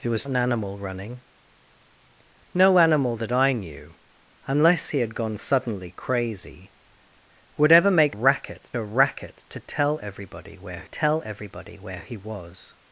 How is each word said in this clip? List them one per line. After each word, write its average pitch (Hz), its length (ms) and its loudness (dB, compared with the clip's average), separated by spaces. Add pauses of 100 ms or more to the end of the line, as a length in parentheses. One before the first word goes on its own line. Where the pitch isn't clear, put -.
It 120 80 -2
was 113 180 0
an 131 80 -2
animal 113 420 0
running. 98 440 -8 (1300)
No 185 240 6
animal 151 380 6
that 110 160 -2
I 131 220 4
knew, 80 400 -8 (520)
unless 151 440 4
he 147 80 0
had 113 160 0
gone 110 240 -2
suddenly 101 540 -2
crazy, 101 800 -4 (840)
would 151 160 4
ever 175 180 6
make 156 260 2
racket 110 640 -2
a 120 100 -2
racket 107 680 -2
to 123 100 -10
tell 147 420 -2
everybody 90 560 -12
where 90 280 -10
tell 156 400 -2
everybody 92 540 -10
where 92 280 -10
he 117 100 -8
was. 95 600 -10 (160)